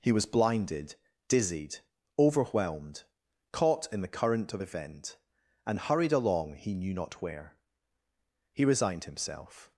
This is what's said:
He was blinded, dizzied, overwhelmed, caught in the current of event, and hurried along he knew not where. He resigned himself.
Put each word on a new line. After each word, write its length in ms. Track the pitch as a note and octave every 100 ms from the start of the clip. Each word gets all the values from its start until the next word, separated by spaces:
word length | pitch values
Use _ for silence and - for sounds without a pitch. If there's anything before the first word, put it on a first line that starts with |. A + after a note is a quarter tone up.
He 100 | B2
was 140 | G#2+
blinded, 680 | G#2 A#2 A2+ A2+ F#2+ D2+ D2 - _ _ _
dizzied, 500 | B2+ F#2+ E2 D2+ - _ _ _ -
overwhelmed, 840 | D3 D3 B2 A2 F#2 D#2 D2 D2+ _ _ _ _ _
caught 360 | - D#3+ D#3 -
in 80 | G#2
the 60 | F#2
current 460 | - A#2 A2+ G#2+
of 100 | G2+
event, 560 | F#2+ E2+ D2+ D2+ D2 - _ _ _ _ -
and 120 | G#2+
hurried 340 | - D#3 E3
along 420 | C#3+ A2+ F2 D#2
he 180 | C#2+ G#2+
knew 200 | F#2+ F#2
not 280 | F#2 E2+ -
where. 360 | F2 D2+ D2+ _ _ _ _ _ _ _ _ _ _
He 100 | -
resigned 420 | C#3 C3 G#2 F2
himself. 640 | - D2 - C#2+ - - -